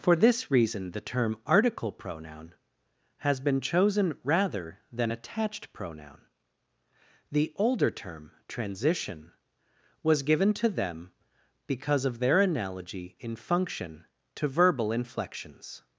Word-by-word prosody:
For 175 - +6
this 235 +7 +4
reason 110 -8 +2
the 105 - -7
term 115 -3 -1
article 205 - +3
pronoun 80 0 -11 0.6
has 145 -2 0
been 135 0 +1
chosen 190 -1 +2
rather 120 - 0
than 120 -1 -1
attached 210 - -5
pronoun. 75 -8 -11 1.1
The 150 +1 +1
older 235 +4 +3
term, 80 -6 -12 0.2
transition, 100 - -2 0.7
was 155 -2 +4
given 155 +9 +4
to 230 +2 +1
them 90 - -4 0.6
because 140 +1 0
of 120 -3 -2
their 125 +9 +4
analogy 95 - -2
in 115 -1 -6
function 115 - -3 0.3
to 150 - 0
verbal 145 -7 +4
inflections. 120 +2 -6
125 Hz, 115 wpm, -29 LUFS, -, 1.1 s, For